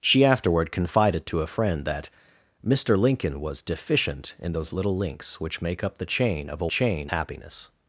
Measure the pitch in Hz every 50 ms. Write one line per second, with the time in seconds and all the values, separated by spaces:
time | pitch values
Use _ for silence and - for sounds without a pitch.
0 | - - - 131 135 135 131 123 - 92 85 82 82 80 - 92 90 87 - 110
1 | 107 104 82 82 - - - 82 78 78 - - 113 101 85 73 67 71 73 73
2 | 76 - _ _ _ _ _ _ _ _ _ _ - 101 135 139 - - 107 95
3 | 107 131 135 127 - 80 69 69 73 76 71 - - - 85 - - - 156 -
4 | - 87 71 67 67 - - - - 87 80 80 80 - - 90 95 101 95 92
5 | 101 80 64 - - - - - 80 80 - - 85 85 90 - - 98 - -
6 | 92 - - - 127 113 87 73 71 78 73 73 85 82 - - 127 117 92 73
7 | 73 71 85 82 76 - 71 69 76 82 - - - - _ _ _